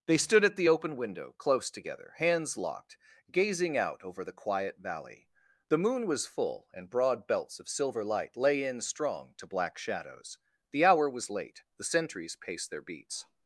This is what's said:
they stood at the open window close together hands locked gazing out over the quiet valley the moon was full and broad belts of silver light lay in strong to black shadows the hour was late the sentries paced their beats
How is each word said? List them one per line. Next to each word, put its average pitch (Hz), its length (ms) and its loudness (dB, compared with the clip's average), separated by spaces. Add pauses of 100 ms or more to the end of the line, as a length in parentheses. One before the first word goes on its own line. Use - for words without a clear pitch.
they 165 100 6
stood 214 260 6
at 208 120 4
the 170 140 4
open 160 280 4
window 98 420 -6
close 131 320 2
together 78 480 -10
hands 165 380 0
locked 80 420 -6 (340)
gazing 180 440 2
out 92 260 0
over 92 220 -8
the 90 80 -8
quiet 98 460 -2
valley 80 500 -10 (420)
the 156 100 4
moon 233 280 0
was 143 200 -2
full - 460 -4
and 92 160 -14
broad 123 380 0
belts 95 320 -2
of - 100 -16
silver 117 360 -2
light 104 320 -2
lay 139 260 2
in 127 180 -6
strong 90 560 -6
to 95 100 -16
black 90 300 -2
shadows 76 600 -8 (340)
the 147 140 4
hour 160 240 6
was 123 200 -6
late 98 340 -6 (140)
the - 60 -12
sentries 101 520 -2
paced - 340 -10
their 76 140 -8
beats - 440 -12 (180)